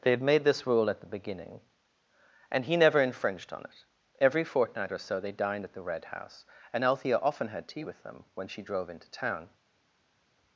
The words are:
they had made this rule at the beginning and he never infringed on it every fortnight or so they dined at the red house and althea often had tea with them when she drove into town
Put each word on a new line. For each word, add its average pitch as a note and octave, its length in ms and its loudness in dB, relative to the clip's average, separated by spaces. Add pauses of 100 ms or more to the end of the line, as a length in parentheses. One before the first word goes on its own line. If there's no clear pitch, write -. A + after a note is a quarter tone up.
they B2+ 100 4
had B2 100 2
made C#3+ 220 4
this C#3+ 220 2
rule A2+ 240 4
at G2 140 -4
the - 40 -18
beginning G2 540 -10 (880)
and B2+ 160 0
he E3 120 2
never D3+ 240 8
infringed A#2 500 -2
on - 100 -10
it - 220 -18 (380)
every C#3 220 4
fortnight A2+ 480 -2
or F#2+ 60 -6
so G2 220 -4
they G2+ 120 -6
dined G2+ 340 -2
at F#2 100 -12
the G2 80 -12
red E2+ 240 -6
house - 400 -14 (260)
and A#2+ 120 -2
althea C3 340 2
often C#3 320 -2
had - 180 -10
tea - 160 -12
with - 220 -12
them C#2 300 -16
when F#2+ 140 -8
she - 140 -12
drove F#2+ 280 -4
into E2+ 200 -16
town F#2 400 -6 (1080)